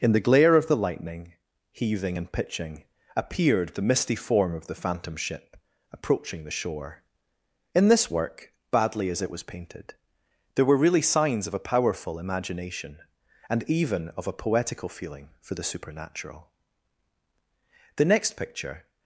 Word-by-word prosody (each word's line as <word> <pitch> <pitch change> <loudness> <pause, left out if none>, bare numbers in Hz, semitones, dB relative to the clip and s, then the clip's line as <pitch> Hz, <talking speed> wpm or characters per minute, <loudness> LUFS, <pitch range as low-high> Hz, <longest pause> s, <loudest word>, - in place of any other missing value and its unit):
In 115 -2 +5
the 110 -1 +2
glare 150 +6 +9
of 160 0 +5
the 155 - +4
lightning, 85 - -5 0.4
heaving 95 -6 -3
and 85 0 -7
pitching, 80 -2 -6 0.3
appeared 85 -2 +1
the - - -5
misty 120 +2 +2
form 95 -5 +1
of 80 - -11
the - - -6
Phantom 90 -3 -6
Ship - - -7 0.3
approaching 80 -2 -3
the 75 - -9
shore. 75 -2 -6 0.7
In 190 +4 +6
this 230 -1 +6
work, 85 0 -5 0.2
badly 110 -3 +1
as 90 +2 -3
it 90 - -4
was 85 - -8
painted, 85 0 -15 0.6
there 135 - +4
were 140 +1 +6
really 170 +4 +5
signs 150 -9 +3
of 100 - -7
a 100 - -5
powerful 125 -9 0
imagination, 90 -4 -7 0.5
and 115 0 0
even 155 - 0
of - - -10
a - - -3
poetical 115 +2 -1
feeling 70 0 -12
for - - -8
the - - -8
supernatural. 80 +1 -9 1.4
The 145 - +4
next 210 +6 +3
picture 485 0 -9
95 Hz, 150 wpm, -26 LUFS, 85-130 Hz, 1.4 s, glare